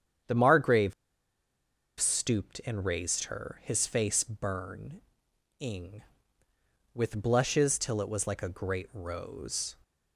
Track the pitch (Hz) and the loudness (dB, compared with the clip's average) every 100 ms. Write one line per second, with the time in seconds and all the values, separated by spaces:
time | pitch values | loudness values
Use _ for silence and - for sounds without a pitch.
0 | _ _ - 117 123 160 131 117 98 - | _ _ -2 6 8 8 8 4 4 -2
1 | _ _ _ _ _ _ _ _ _ - | _ _ _ _ _ _ _ _ _ -4
2 | - - - 110 - - - 107 95 85 | -2 0 0 0 -2 -10 -6 -4 -2 -2
3 | 87 - - 107 - - - 113 - 120 | -2 -4 -4 -8 -10 -12 -4 -2 0 0
4 | 104 - - 107 101 92 92 95 107 180 | 0 0 -2 -4 -4 -4 -8 -12 -12 -14
5 | _ _ _ _ _ _ 135 95 87 104 | _ _ _ _ _ _ -8 -8 -12 -16
6 | - _ _ _ _ _ _ _ _ 120 | -20 _ _ _ _ _ _ _ _ -4
7 | 113 110 117 120 131 151 143 - - 107 | -4 0 4 4 4 2 2 2 -2 -2
8 | 98 104 101 98 92 90 95 95 95 101 | -2 -2 -2 -4 -6 -6 -4 -4 -6 -10
9 | 87 87 92 95 69 - - - _ _ | -8 -8 -10 -10 -6 -6 -6 -10 _ _
10 | _ | _